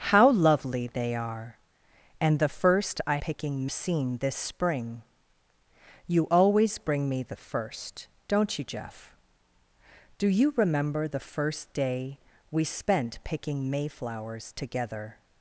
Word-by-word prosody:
"How 210 +6 +9
lovely 150 - +3
they 120 0 -3
are! 115 0 -7 0.6
And 155 -2 +3
the 150 - +3
first 185 +6 +3
I 145 - +2
picking 145 -3 -4
seen 140 -8 -2
this 135 +2 -2
spring. 120 -10 -3 1.0
You 170 -2 +2
always 205 +5 +5
bring 145 -2 -1
me 130 -1 -1
the 125 - -10
first, - - -7 0.2
don't 205 -2 +2
you, 145 - -4
Jeff? - - -11 1.0
Do 205 - +2
you 245 +10 +4
remember 155 -7 +1
the 140 -3 -4
first 150 +1 -4
day 130 0 -3 0.3
we 160 +1 +1
spent 145 - -1
picking 145 -4 -4
mayflowers 115 -6 -6
together?" 115 -5 -6
145 Hz, 125 wpm, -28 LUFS, 125-170 Hz, 1.0 s, How